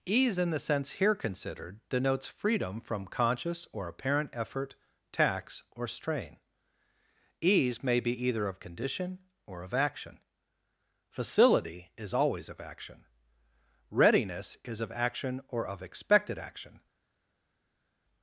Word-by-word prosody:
Ease 225 0 +3
in 180 -1 +2
the 155 -3 0
sense 140 -2 0
here 205 +2 +4
considered 100 - -6
denotes 135 +1 +1
freedom 195 - -1
from 105 -5 -5
conscious 125 - -1
or 100 -5 -6
apparent 140 - -1
effort, 135 +4 -5 0.4
tax, - - 0
or 120 +1 -4
strain. 125 - -4 1.0
Ease 135 - +4
may 120 -1 +3
be 120 +1 -2
either 110 -5 +1
of 95 0 -8
condition 140 - -5 0.3
or 90 -3 -10
of 95 +4 -10
action; 145 +2 -1 0.9
facility 85 +1 +4
is 105 -4 -6
always - - +1
of - - -12
action; - - -13 0.9
readiness - - +4
is 115 -1 -5
of 115 - -4
action 125 +2 -2
or 120 -2 -3
of 100 -2 -8
expected 210 - +3
action. - - -11
125 Hz, 125 wpm, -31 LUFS, 105-150 Hz, 1.0 s, here